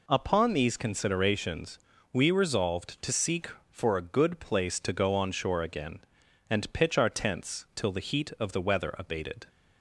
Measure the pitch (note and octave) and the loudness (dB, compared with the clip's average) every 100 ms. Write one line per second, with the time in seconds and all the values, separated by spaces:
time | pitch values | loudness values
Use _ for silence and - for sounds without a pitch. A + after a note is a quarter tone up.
0 | - C3+ - G3 A#3+ F#3 B2 - A2+ G2 | 2 0 4 4 4 4 2 0 -4 -2
1 | G#2 F#2+ G2 G#2 F#2 D#2+ D#2 - _ _ | 0 2 4 2 -2 -6 -10 -16 _ _
2 | _ B2 D3 F#3+ F#3 A2+ F2 F2 - - | _ 2 2 4 2 2 2 -2 -6 -10
3 | - - - E3+ - - _ - A#2+ F#2+ | -4 -2 -2 -4 -6 -16 _ -2 0 0
4 | F2 B2+ E3 F3 - G#2 F2+ - - F#2 | 0 2 2 0 -2 0 0 -2 -4 0
5 | G2 G2 F#2+ - G2 F2 D#2+ E2 D2 F#2 | 2 2 0 -2 -2 -2 -2 -6 -10 -12
6 | _ _ _ _ _ G#2+ - - D#3+ - | _ _ _ _ _ -2 -2 2 2 4
7 | A2 - A2 E2+ - - - - G#2+ F#2 | 2 2 -2 -2 -8 -12 -12 -4 -2 -2
8 | - C#3+ D3 - G#2+ F#2+ F2+ G2 E2 - | -2 -2 -4 -6 -4 -2 2 0 0 -8
9 | - D#2+ D2 - - _ _ _ | -8 -8 -8 -12 -16 _ _ _